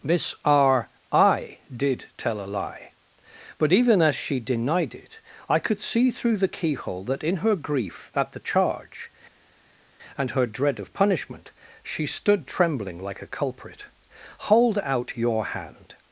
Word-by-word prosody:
"'Miss 165 +3 +1
R 135 -5 +4 0.2
I - - +4 0.2
did 135 +1 -1
tell 105 -3 -3
a - - -10
lie,' 100 0 -6 0.7
but 155 0 +2
even 220 -1 +6
as 155 -4 +4
she 135 +1 -2
denied 130 +8 -1
it, 445 0 -18 0.3
I - - +3
could 215 -2 -1
see 240 +4 +2
through 235 -2 0
the 190 -1 +2
keyhole 145 - -4
that 135 +7 -3
in 170 +5 0
her 215 +5 +2
grief 145 - -4
at - - 0
the - - -10
charge, - - -1 1.1
and 135 -3 -2
her 125 +1 +1
dread 130 +2 -1
of 100 - -10
punishment, 195 -4 -1 0.3
she 155 - -3
stood 205 +6 +1
trembling 130 - 0
like 95 +1 -8
a - - -11
culprit. - - -6 0.5
"'Hold 225 -1 +4
out 135 -9 -2
your 115 -2 0
hand.' - - -9
145 Hz, 155 wpm, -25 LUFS, 120-195 Hz, 1.1 s, even